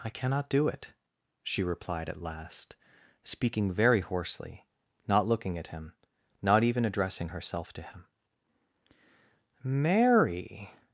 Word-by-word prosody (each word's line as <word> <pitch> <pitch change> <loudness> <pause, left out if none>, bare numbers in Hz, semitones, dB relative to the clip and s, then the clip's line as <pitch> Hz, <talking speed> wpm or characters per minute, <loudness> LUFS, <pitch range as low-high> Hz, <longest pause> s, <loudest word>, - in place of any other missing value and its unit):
"I 110 - -5
cannot 135 +4 -3
do 145 +2 +3
it," - - -11 0.5
she - - -2
replied 85 -2 -5
at - - -8
last, 80 -1 -10 0.4
speaking 110 -5 -1
very 110 +4 +5
hoarsely, 90 -2 -2 0.4
not 105 +2 +3
looking 110 -7 -1
at 80 - -9
him, 80 0 -12 0.5
not 105 +3 +5
even 120 0 +2
addressing 95 -5 -1
herself 85 -1 -8
to - - -11
him. - - -17 1.6
"Mary!" 155 - +2
100 Hz, 120 wpm, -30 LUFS, 85-125 Hz, 1.6 s, very